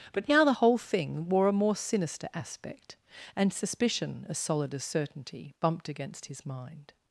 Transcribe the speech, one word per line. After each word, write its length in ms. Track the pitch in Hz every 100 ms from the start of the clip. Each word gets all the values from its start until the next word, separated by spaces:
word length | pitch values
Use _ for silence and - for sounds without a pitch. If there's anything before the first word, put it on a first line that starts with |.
| -
But 140 | - 202
now 160 | 294
the 100 | 294
whole 280 | 247 233 240
thing 520 | - 196 139 143 170
wore 180 | 190 196
a 60 |
more 220 | 202 208
sinister 540 | 208 - 214 160 - -
aspect, 640 | - - - - - - - _ - -
and 180 | - 196
suspicion 720 | - 196 - 240 - 147 123 -
as 100 | 156
solid 360 | - 151 139
as 100 | 139
certainty 720 | - 165 143 143 127 120 143 -
bumped 280 | 165 160 -
against 380 | 147 139 - -
his 180 | 139
mind. 480 | 143 131 127 156 143 _ _